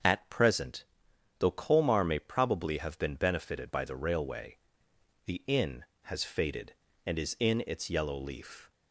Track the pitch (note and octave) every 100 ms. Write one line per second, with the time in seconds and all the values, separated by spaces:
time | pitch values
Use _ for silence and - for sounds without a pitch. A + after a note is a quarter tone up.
0 | F#2 G2 _ - A#2 - C#2 - - _
1 | _ _ _ _ F#2 - - D#3 D3 G#2+
2 | F2 D2+ - - B2+ F#2+ E2 D2+ D#2+ -
3 | D#2+ C#2 F#2 F2 - C#2+ A#1+ C#2 C2+ C2
4 | D#2 E2+ C#2 A#1+ A1+ - _ _ _ _
5 | _ _ - F2 - C#3 D#2+ B1 - _
6 | - D#2 - - D#2 A#1+ - - _ _
7 | - D#2+ D2 - A2+ A2+ - D#2 - E2
8 | D2+ C#2+ C#2 C2 - - - _ _